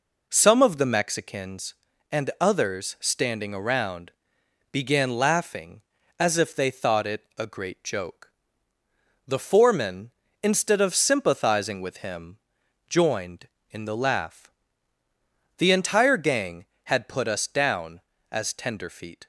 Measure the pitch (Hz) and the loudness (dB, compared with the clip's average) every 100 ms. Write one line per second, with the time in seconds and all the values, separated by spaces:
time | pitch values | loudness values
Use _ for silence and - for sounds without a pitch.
0 | _ _ _ - 208 233 262 147 135 110 | _ _ _ 4 6 6 4 4 0 0
1 | - - - 104 95 95 - _ _ _ | -2 -8 -10 -12 -12 -12 -14 _ _ _
2 | _ 151 135 - 185 185 107 92 - - | _ -4 -4 0 2 2 0 -2 -10 -8
3 | - - 127 110 104 101 107 131 101 87 | -6 -2 -2 -2 -6 -6 -2 -2 -2 -8
4 | 87 _ _ _ _ _ _ 135 123 143 | -16 _ _ _ _ _ _ -6 0 0
5 | 131 117 139 170 - 92 82 101 _ _ | 2 2 2 2 -2 -14 -14 -20 _ _
6 | _ _ 175 165 156 - 135 - 127 110 | _ _ 0 2 0 0 -2 0 0 2
7 | 104 107 _ - 110 - 92 - - 107 | 0 -6 _ -10 -10 -8 -10 -10 -8 -8
8 | 87 _ - _ _ _ _ _ _ _ | -8 _ -20 _ _ _ _ _ _ _
9 | _ _ - 127 - 196 240 185 101 92 | _ _ -6 -6 4 6 6 4 -2 -6
10 | 113 _ _ _ 208 214 - 202 196 - | -16 _ _ _ 0 0 2 2 2 2
11 | - 285 185 139 120 107 101 98 92 - | 2 2 2 2 2 0 -2 -6 -8 -10
12 | 101 87 85 101 _ _ _ _ _ 165 | -10 -10 -14 -20 _ _ _ _ _ 2
13 | 165 110 90 87 - _ _ 107 107 110 | 2 0 -6 -14 -20 _ _ -10 -6 -2
14 | 135 113 82 - _ _ _ _ _ _ | 0 0 -4 -14 _ _ _ _ _ _
15 | _ _ _ _ _ _ 180 190 180 208 | _ _ _ _ _ _ 4 4 2 2
16 | 262 247 151 123 92 85 - _ - 127 | 4 2 0 0 -4 -10 -18 _ -2 -2
17 | 110 135 113 104 - 143 143 98 82 85 | -2 -4 -2 -2 -2 0 0 -2 -6 -16
18 | _ _ _ 110 107 - 127 104 87 - | _ _ _ -6 -6 -8 -8 -8 -10 -12
19 | 87 - | -18 -16